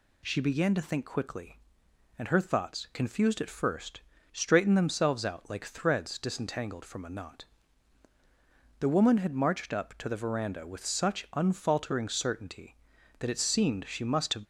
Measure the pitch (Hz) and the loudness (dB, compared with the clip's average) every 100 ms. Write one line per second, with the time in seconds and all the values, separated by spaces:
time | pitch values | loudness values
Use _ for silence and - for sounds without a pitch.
0 | _ _ - - 139 139 190 185 156 151 | _ _ -4 0 0 2 2 2 0 -4
1 | - - - 95 87 - _ _ _ _ | -2 -4 -4 -8 -12 -20 _ _ _ _
2 | _ - 123 180 - 117 90 - - - | _ -10 0 0 2 0 0 -10 -10 -4
3 | 123 - 220 214 - - 123 78 - - | -2 2 2 2 -6 -2 -2 -2 -12 -18
4 | _ _ _ - - 165 196 196 170 - | _ _ _ -8 6 6 8 4 2 2
5 | 151 123 107 85 - 101 - - 165 127 | 2 2 -4 -6 -8 -8 -8 -2 2 2
6 | 80 - 127 - 110 - 113 90 - - | -2 -8 -8 -6 -6 -6 -6 -10 -12 -12
7 | 85 95 82 - - _ _ _ _ _ | -10 -10 -10 -16 -20 _ _ _ _ _
8 | _ _ _ _ _ _ _ _ 139 170 | _ _ _ _ _ _ _ _ 2 6
9 | 226 226 185 135 139 185 - 107 - - | 6 6 2 2 2 0 -4 -6 -6 -8
10 | 117 110 113 113 107 87 82 95 - - | -6 -4 -2 -2 -2 -4 -10 -10 -6 0
11 | 185 202 - 143 185 185 - 151 - 131 | -2 -2 -6 0 2 2 2 0 0 -2
12 | 110 - 127 110 98 - 87 _ _ _ | -2 -2 -2 -4 -8 -14 -16 _ _ _
13 | _ _ 120 117 - - 190 101 95 - | _ _ -4 -2 0 2 2 0 -6 -6
14 | 117 131 - 110 | 0 0 0 -4